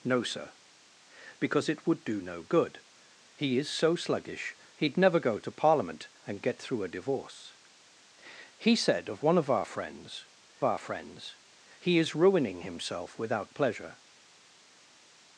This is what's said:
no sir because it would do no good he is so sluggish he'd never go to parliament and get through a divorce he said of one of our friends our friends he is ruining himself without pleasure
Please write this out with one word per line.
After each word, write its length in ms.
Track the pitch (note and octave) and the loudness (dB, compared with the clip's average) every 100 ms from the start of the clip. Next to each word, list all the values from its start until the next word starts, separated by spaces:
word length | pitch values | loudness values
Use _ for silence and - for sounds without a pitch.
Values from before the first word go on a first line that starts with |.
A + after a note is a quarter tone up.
no 200 | A#2+ B2+ | 0 0
sir 300 | G#2 - D2+ - - - - - - - - - | -2 -8 -12 -18 -20 -20 -20 -20 -20 -20 -20 -4
because 300 | C3+ D3 C#3 | 0 2 0
it 160 | D3 | -2
would 180 | - D#3 | 0 0
do 180 | - G#2 | 0 -4
no 240 | F2+ F2 | -4 -10
good 400 | D#2+ E3+ A2 - - - - - - | 2 2 2 -4 -20 -20 -20 -20 -20
he 240 | - C#3+ A#2+ | -6 0 0
is 100 | - | 0
so 280 | - D#3+ E3+ | 0 2 2
sluggish 580 | - A#2 - E2+ - - - - | 0 -2 -4 -10 -10 -12 -20 -2
he'd 200 | D3+ - | 0 4
never 220 | F#3 E3 | 4 6
go 220 | C3 G#2 | 2 0
to 100 | - | -6
parliament 580 | - D3+ D#3 F2+ D#2 - - | 2 4 4 2 -6 -14 -14
and 180 | - G2 | -10 -4
get 180 | C3 - | -2 -4
through 240 | - A#2+ | -6 -4
a 40 | F#2 | -4
divorce 640 | F2+ G#2 B2+ - - - - - - - - - - - - - - | -6 -4 -4 -6 -16 -20 -20 -20 -20 -20 -20 -20 -20 -20 -20 -20 0
he 180 | A3 | 4
said 340 | A#3 - F#2+ F2+ | 4 4 0 -2
of 140 | G#2+ | 0
one 160 | D3+ F3+ | 4 4
of 120 | C#3 | 4
our 140 | A2 | 0
friends 600 | E2+ - E2 C#2+ E2+ - - - - - | 0 -6 -8 -10 -14 -16 -18 -20 -20 -2
our 140 | C3 G2 | -2 -2
friends 600 | - F#2 D#2 F2+ - - - - - - | -6 -10 -10 -14 -16 -16 -20 -20 -20 -6
he 180 | F3+ E3+ | 2 2
is 180 | D#3 | 2
ruining 480 | D3 F#3 F#3+ A#2 F2+ | 4 6 6 0 -4
himself 540 | F2+ E2+ - F2+ F2 - | -10 -8 -6 -6 -8 -6
without 380 | A2+ A2+ F#2+ | -2 -2 -4
pleasure 440 | - C3+ G2 E2+ - - - - - - - - - - - - - - | 0 0 0 -12 -16 -20 -20 -20 -20 -20 -20 -20 -20 -20 -20 -20 -20 -20